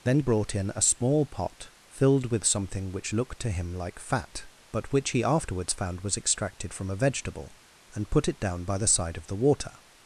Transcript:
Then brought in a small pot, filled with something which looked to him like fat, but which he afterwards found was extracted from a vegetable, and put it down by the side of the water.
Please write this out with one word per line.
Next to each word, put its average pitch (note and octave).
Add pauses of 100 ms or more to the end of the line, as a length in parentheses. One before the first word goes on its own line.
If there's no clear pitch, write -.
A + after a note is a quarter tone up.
Then C3
brought A2+
in G2
a G#2+
small C#3
pot, - (180)
filled C3+
with G#2+
something G2
which G2
looked A2+
to A#2+
him F2
like F2+
fat, - (240)
but -
which C#3
he A#2+
afterwards A2
found F2+
was G2+
extracted -
from F#2+
a G2
vegetable, G2+ (380)
and G#2+
put -
it E3
down F2+
by G2
the A2
side E2+
of D#2+
the G2
water. C3 (260)